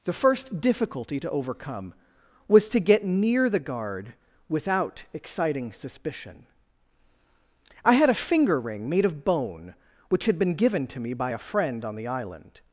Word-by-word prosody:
The 180 - -2
first 265 -4 +1
difficulty 205 - -1
to - - -6
overcome 125 -8 -6 0.5
was 215 0 +8
to 235 +1 +2
get 210 +1 +5
near 225 +7 +2
the 200 -4 +1
guard 110 - -8 0.4
without 180 +3 -2
exciting 150 - -3
suspicion. - - -10 1.4
I 240 - +8
had 290 +3 +6
a - - +6
finger 305 - +2
ring 115 0 -7
made 190 +5 +3
of 155 -8 -2
bone 90 - -2 0.3
which 185 - +1
had 220 - +2
been 180 -3 +1
given 220 - +1
to 125 - -10
me 120 +1 -5
by 125 0 -3
a 115 - -4
friend 130 - -3
on 105 -1 -7
the 110 +2 -8
Island. 125 -7 -8
155 Hz, 160 wpm, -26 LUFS, -, 1.4 s, was